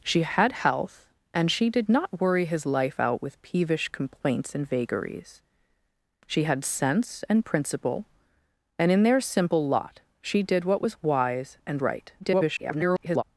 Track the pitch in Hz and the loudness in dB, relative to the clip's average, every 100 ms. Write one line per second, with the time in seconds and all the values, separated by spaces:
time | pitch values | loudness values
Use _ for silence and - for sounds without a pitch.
0 | - 170 160 - 233 - 151 131 - - | 0 0 0 2 2 2 0 0 -6 -10
1 | _ _ _ 175 165 - 233 240 214 247 | _ _ _ -2 0 2 0 2 2 2
2 | 359 180 190 180 170 160 143 139 131 - | 2 -2 2 2 0 -2 0 0 0 0
3 | 120 123 139 - - 180 165 160 - - | 0 0 -6 -12 -4 -2 0 0 -2 -6
4 | 139 - 147 117 - 147 139 127 120 101 | -8 -2 -2 -2 -4 -6 -2 -2 -2 -4
5 | - - - - _ _ _ _ _ _ | -4 -10 -16 -20 _ _ _ _ _ _
6 | _ _ _ - 156 135 - - 135 175 | _ _ _ -2 0 0 -2 -2 0 0
7 | 240 - - 214 - 156 143 143 127 135 | -2 -8 0 0 2 -2 -2 -4 -4 -4
8 | - _ _ _ _ _ _ - 170 190 | -10 _ _ _ _ _ _ 0 2 4
9 | 220 262 - - 175 165 143 127 - - | 4 2 2 0 2 2 2 0 -2 -18
10 | _ _ - 202 190 185 175 196 226 - | _ _ -2 -2 2 0 0 0 -2 -2
11 | 156 139 127 123 135 - - 143 131 - | 0 2 2 -2 -8 -14 -8 -2 -2 -2
12 | - _ - 185 160 - - 147 180 180 | -12 _ 0 2 2 -2 -6 -2 0 0
13 | 151 160 - | 0 -2 -2